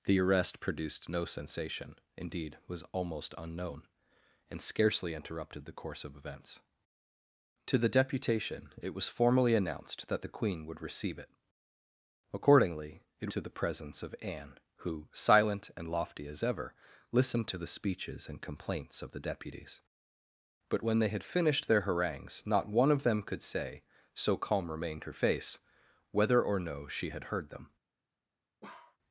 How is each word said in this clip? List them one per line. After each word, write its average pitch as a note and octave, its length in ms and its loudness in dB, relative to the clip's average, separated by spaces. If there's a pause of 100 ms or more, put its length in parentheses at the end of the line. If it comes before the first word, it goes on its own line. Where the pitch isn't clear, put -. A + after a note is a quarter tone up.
The F#2+ 140 6
arrest F#2 400 4
produced D#2+ 500 -4
no F2 160 0
sensation, - 680 -6 (220)
indeed E2 400 -6 (100)
was F2 240 -8
almost F2 460 -4
unknown, E2 460 -8 (680)
and F2+ 100 -8
scarcely G#2+ 540 2
interrupted D#2 520 -8
the C#2+ 60 -10
course - 320 -8
of C#2+ 120 -8
events. - 440 -10 (1080)
To C#3 100 2
the A#2 120 4
deputation B2+ 800 0 (120)
it F2 140 -6
was F#2+ 140 -2
formally A#2+ 440 4
announced F#2 540 -2
that - 160 -2
the - 120 -10
queen F2 300 -2
would D#2 160 -10
receive - 380 -4
it. - 100 -14 (1040)
Accordingly, E2+ 680 4 (180)
it G2+ 100 -4
to G2+ 100 -2
the D#2+ 100 -8
presence - 520 -4
of D#2+ 180 -8
Anne, D2+ 400 -10 (180)
who, D#2 340 -6
silent G#2+ 640 6
and E2+ 120 -6
lofty E2 380 -4
as D2 180 -4
ever, E2+ 300 -2 (360)
listened A#2 380 2
to F2+ 100 -6
the E2+ 80 -4
speeches - 600 -4
and D2+ 140 -10
complaints D2+ 600 -6
of C#2 100 -10
the D2+ 80 -8
deputies; - 600 -8 (880)
but - 140 0
when A2+ 160 2
they A2 100 4
had G2 160 -2
finished D#3+ 420 2
their A2 140 6
harangues F2 640 0
not G#2 240 2
one B2 240 6
of C#3 120 2
them G#2+ 180 2
could F2+ 200 -6
say, C#2 420 -4 (300)
so G2+ 220 2
calm F#2 340 0
remained D#2 340 -6
her D#2 100 -8
face, - 460 0 (520)
whether G#2+ 300 6
or G2 180 2
no D2 280 -4
she - 200 -4
had - 240 -8
heard F2+ 160 -4
them. - 220 -14 (1400)